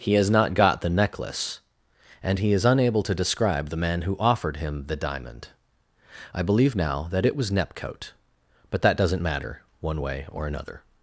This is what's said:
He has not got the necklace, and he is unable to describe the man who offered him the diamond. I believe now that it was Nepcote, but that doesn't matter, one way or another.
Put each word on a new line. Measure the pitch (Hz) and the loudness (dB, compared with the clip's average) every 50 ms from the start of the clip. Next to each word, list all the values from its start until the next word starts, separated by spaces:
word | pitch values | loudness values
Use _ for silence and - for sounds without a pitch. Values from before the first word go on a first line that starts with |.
He | - 104 104 | 2 4 4
has | 104 98 98 | 4 6 6
not | 110 110 110 - 92 | 4 4 4 4 4
got | 98 101 95 65 - | 4 4 4 4 0
the | - 85 | -2 0
necklace, | 85 95 104 101 - - - - - - - - - - _ _ _ _ _ _ _ _ _ - - _ - | 2 2 2 0 0 -8 -10 -8 -8 -8 -8 -8 -10 -14 _ _ _ _ _ _ _ _ _ -20 -20 _ -2
and | 92 95 90 | -2 0 2
he | 107 104 101 | 2 2 2
is | 95 101 | 4 4
unable | 120 131 135 127 123 107 110 98 | 4 4 6 4 4 2 0 0
to | - 98 | 0 -2
describe | 82 90 - - - 113 101 82 73 76 76 | -2 -2 -2 0 0 0 0 0 -2 -4 -4
the | 80 82 85 | -4 -4 -2
man | 85 85 85 | -2 -2 -2
who | 82 92 95 | -2 -4 -4
offered | - 107 120 120 - - 80 73 | 0 2 0 2 2 -2 -6 -6
him | 73 78 76 73 73 67 | -4 -6 -6 -6 -8 -6
the | 71 78 | -6 -6
diamond. | 73 80 71 69 67 62 58 57 58 - - _ _ _ _ _ _ _ _ _ _ _ _ - - - - - | -6 -4 -6 -6 -8 -10 -14 -16 -16 -18 -20 _ _ _ _ _ _ _ _ _ _ _ _ -20 -20 -18 -10 -6
I | 87 | -4
believe | 87 87 101 113 131 139 117 | 0 2 4 4 4 2 2
now | 101 82 76 67 71 78 85 | 0 0 0 -2 -4 -4 -2
that | 90 95 92 | -2 0 0
it | 127 - | 0 0
was | 143 123 98 | 0 -2 0
Nepcote, | 98 98 87 - - - - - - _ - - _ _ _ _ _ _ _ _ _ _ _ _ | 0 0 0 -2 -6 -10 -10 -10 -10 _ -16 -18 _ _ _ _ _ _ _ _ _ _ _ _
but | - 95 | -4 2
that | - 104 98 | 4 2 4
doesn't | - 98 85 90 85 | 4 2 2 2 0
matter, | 85 82 73 71 65 52 - - _ _ _ _ | 0 -2 -2 -2 -6 -8 -12 -14 _ _ _ _
one | - 80 78 76 | -4 -4 -4 -2
way | 69 67 67 62 73 - | -4 -4 -6 -6 -10 -10
or | - - 76 | -8 -6 -6
another. | 76 73 67 69 - - - _ _ _ _ | -4 -4 -6 -8 -10 -14 -16 _ _ _ _